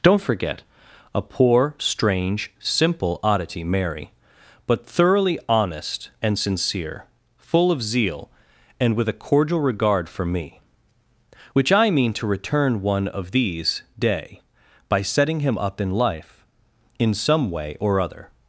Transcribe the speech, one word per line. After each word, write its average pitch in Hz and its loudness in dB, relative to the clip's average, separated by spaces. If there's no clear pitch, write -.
Don't 196 6
forget; 90 -4
a 107 0
poor, 127 2
strange, 95 -2
simple 160 -2
oddity, 92 -2
Mary; 85 -4
but - 0
thoroughly 185 2
honest 95 -2
and 107 0
sincere; 92 -4
full 175 0
of 147 -2
zeal; 107 -2
and 117 2
with 110 0
a 101 -2
cordial 151 2
regard 107 0
for - -4
me. 87 -4
Which 135 2
I 214 4
mean 127 2
to - -4
return 117 0
one 98 0
of 92 -6
these 95 -2
day, 107 -2
by 98 0
setting 151 0
him 139 0
up 98 -4
in 95 0
life 95 -4
in 113 2
some 147 0
way 76 -6
or 98 2
other. - -6